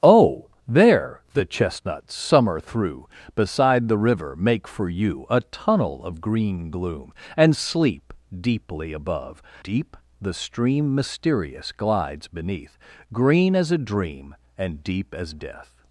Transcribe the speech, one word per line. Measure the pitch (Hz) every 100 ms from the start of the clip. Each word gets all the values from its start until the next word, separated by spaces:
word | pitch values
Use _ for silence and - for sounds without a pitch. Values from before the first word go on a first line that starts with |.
Oh! | 156 226 117 - - _ -
there | 131 233 143 123 - _
the | 110
chestnuts, | 95 - 113 - 95 76 _
summer | - - 151 113 78
through, | - 117 95 65 - - -
Beside | - 104 - 131 123 117
the | 107
river | 113 107 76
make | 71 104 117 -
for | - 92
you | 87 104 - -
A | 123
tunnel | - - - 214 98 69
of | 90 80
green | 107 110 107 92 82
gloom, | 87 90 76 65 - - -
and | 160
sleep | 147 - 165 151 71 _ - _
Deeply | 90 104 113 - 78 80
above; | 76 78 78 65 - - -
deep | 95 113 165 - _ _
The | 101
stream | 87 - - 120 143 147
mysterious | 135 - - 165 240 73 65 -
glides | - 107 107 73 73 -
beneath, | 82 85 92 - _ - - _
Green | 110 131 165 185
as | 190 160
a | 170
dream | 110 101 85 69 69 - _ -
and | 92 73
deep | 73 92 -
as | - 85
death. | 78 69 - - _ _